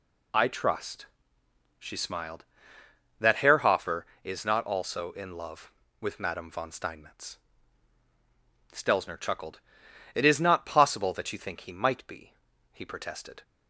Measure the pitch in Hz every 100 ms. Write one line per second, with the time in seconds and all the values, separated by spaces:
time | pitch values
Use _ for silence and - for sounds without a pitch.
0 | _ _ _ 107 127 - 117 80 - -
1 | - _ _ _ _ _ _ _ - 98
2 | - 90 80 82 - _ - - - _
3 | _ _ 113 - 139 151 113 92 - 85
4 | - _ 92 92 107 110 - 95 87 95
5 | 87 95 92 85 82 80 - _ _ _
6 | 107 - 92 82 82 85 82 - 85 80
7 | 76 _ - - _ _ _ _ _ _
8 | _ _ _ _ _ _ _ - - 98
9 | 90 82 - 95 80 - _ - - -
10 | - - 143 143 175 170 - 151 143 110
11 | 98 87 - 101 - 85 - 90 123 127
12 | - 101 - _ _ _ _ - 95 85
13 | - - - - _ _